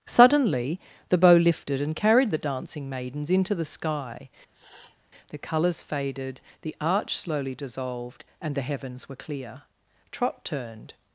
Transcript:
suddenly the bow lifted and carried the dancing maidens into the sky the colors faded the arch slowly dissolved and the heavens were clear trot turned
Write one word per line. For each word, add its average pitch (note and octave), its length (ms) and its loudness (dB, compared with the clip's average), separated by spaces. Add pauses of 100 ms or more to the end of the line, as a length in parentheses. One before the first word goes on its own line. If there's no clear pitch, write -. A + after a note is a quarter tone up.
suddenly G3 720 4 (300)
the F3+ 80 4
bow F3 180 10
lifted E3 440 2
and D3 160 -2
carried A3 360 4
the D#3+ 60 0
dancing C#3 520 -6
maidens C3+ 400 -6
into F#3+ 240 2
the E3+ 120 -2
sky C3+ 640 -6 (1000)
the D3 100 -10
colors E3 440 0
faded C3+ 580 -4 (220)
the D#3 180 -6
arch F3 360 0
slowly C#3 380 -4
dissolved B2 680 -8 (160)
and D3 140 -4
the C#3 80 -2
heavens B2+ 460 -6
were C3 80 -10
clear C3 480 -10 (480)
trot - 340 -4
turned A#2+ 500 -8 (200)